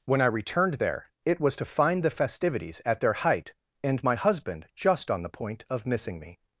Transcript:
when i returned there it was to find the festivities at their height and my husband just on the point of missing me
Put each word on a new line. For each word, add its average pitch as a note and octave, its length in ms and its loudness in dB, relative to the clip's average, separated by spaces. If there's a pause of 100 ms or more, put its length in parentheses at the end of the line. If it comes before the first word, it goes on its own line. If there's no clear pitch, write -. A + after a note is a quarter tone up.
when C3+ 140 2
i B2 180 4
returned E3+ 440 0
there F2 320 -2 (140)
it E3 160 0
was C#3+ 160 2
to - 80 -4
find E3 400 2
the D#3+ 80 2
festivities B2+ 720 -2
at A#2 160 0
their A2 140 4
height A#2 400 0 (280)
and C3+ 220 0
my B2 100 4
husband A#2+ 600 -2
just - 360 0
on F#2+ 120 0
the E2+ 100 -8
point G#2+ 380 -8
of A#2+ 160 -4
missing A2+ 320 -2
me D#2+ 200 -16 (220)